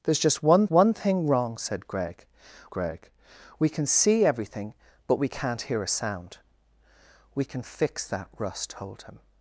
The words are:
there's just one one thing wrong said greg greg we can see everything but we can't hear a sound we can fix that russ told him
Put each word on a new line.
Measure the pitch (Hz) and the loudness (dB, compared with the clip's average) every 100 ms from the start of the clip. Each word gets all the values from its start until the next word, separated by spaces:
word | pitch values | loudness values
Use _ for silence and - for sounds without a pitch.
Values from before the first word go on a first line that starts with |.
there's | - 156 | 0 2
just | 160 - | 2 2
one | 151 180 214 | 4 4 6
one | 165 214 | 6 4
thing | 214 196 190 156 | 2 0 0 2
wrong | 131 120 117 | 0 0 -6
said | - 101 - | -6 -8 -6
greg | 98 85 - _ _ - - - | -6 -6 -8 _ _ -20 -20 -10
greg | 95 87 82 - _ _ - - - | -6 -6 -6 -16 _ _ -20 -20 -2
we | 156 | -2
can | - 143 | 0 0
see | - 208 220 | 2 4 4
everything | 185 123 104 110 104 - _ _ - | 4 2 -6 -8 -10 -12 _ _ -2
but | 127 | 0
we | 135 | 0
can't | - 135 117 | -4 -6 -6
hear | - 117 | -4 -4
a | 92 | -2
sound | - 110 95 90 - _ _ _ _ _ _ _ _ _ | -4 -4 -8 -12 -20 _ _ _ _ _ _ _ _ _
we | - | -6
can | 135 127 | -6 -6
fix | - - 151 - - | -12 -2 -2 -2 -8
that | 98 98 - | -8 -8 -8
russ | 101 - - | -6 -6 -12
told | - 98 101 | -12 -14 -14
him | - 95 _ _ | -18 -20 _ _